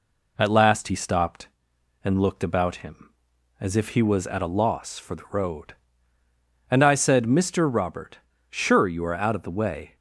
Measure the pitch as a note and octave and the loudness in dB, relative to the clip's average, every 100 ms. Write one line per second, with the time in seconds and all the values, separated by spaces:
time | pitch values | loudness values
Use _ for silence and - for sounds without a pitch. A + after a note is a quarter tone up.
0 | _ _ _ - G#2+ A2 A2 G#2+ - F#2 | _ _ _ -2 2 6 6 4 -2 -6
1 | - F2+ E2+ - - _ _ _ _ _ | -2 0 0 -4 -20 _ _ _ _ _
2 | G2+ F#2+ G2 - F2 F2+ F2+ - D#2 D#2+ | -2 2 0 0 -4 0 0 -4 -16 -18
3 | - _ _ _ _ _ G2+ G#2+ G#2+ B2 | -20 _ _ _ _ _ -2 -2 0 0
4 | A2 G2 F2+ F#2+ F2 F#2+ A2+ D#2 - - | 2 2 -2 -6 -4 0 0 -2 -10 -18
5 | - E2 - G2+ F#2 D2+ - - _ _ | -14 -14 -8 -6 -6 -8 -16 -20 _ _
6 | _ _ _ _ _ _ _ C3+ C#3+ C#3+ | _ _ _ _ _ _ _ 2 4 4
7 | - C3 A2+ C#3+ F3+ - D#3+ A2+ F2 D#2+ | 2 2 4 0 0 -2 0 -2 -4 -8
8 | - - _ _ _ - - A#3+ G2+ E2+ | -18 -20 _ _ _ -8 2 2 2 -2
9 | E2+ F2 G#2+ G#2 F2 F2+ G#2+ D2+ E2 _ | -4 -2 -2 -2 -6 -4 -4 -4 -12 _